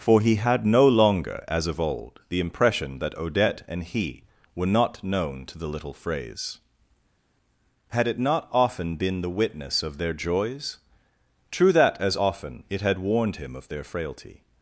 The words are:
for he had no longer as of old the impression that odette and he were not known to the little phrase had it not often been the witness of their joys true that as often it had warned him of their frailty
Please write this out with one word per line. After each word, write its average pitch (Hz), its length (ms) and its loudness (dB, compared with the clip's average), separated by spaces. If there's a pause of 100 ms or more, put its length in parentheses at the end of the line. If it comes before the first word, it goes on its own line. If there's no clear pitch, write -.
for 113 180 6
he 110 180 4
had 117 280 0
no 120 220 6
longer 104 600 4
as 82 200 -2
of 80 120 -4
old 64 500 -4
the 90 100 0
impression 85 580 0
that 76 220 -6
odette 82 480 0
and 85 160 -6
he 85 400 -6 (320)
were 90 100 -2
not 110 380 2
known 80 420 -4
to 80 140 -18
the 80 100 -6
little 76 240 -8
phrase 67 640 -8 (1300)
had 117 180 0
it 117 140 -2
not 143 320 0
often 104 440 0
been 92 260 -2
the 90 140 -4
witness 76 460 -4
of 76 160 -8
their 82 160 -2
joys 95 640 -4 (720)
true 185 220 4
that 156 280 4
as 95 160 0
often 90 560 -2
it 98 120 -4
had 98 160 2
warned 104 400 0
him 65 180 -10
of - 140 -16
their 73 160 -8
frailty - 560 -8 (200)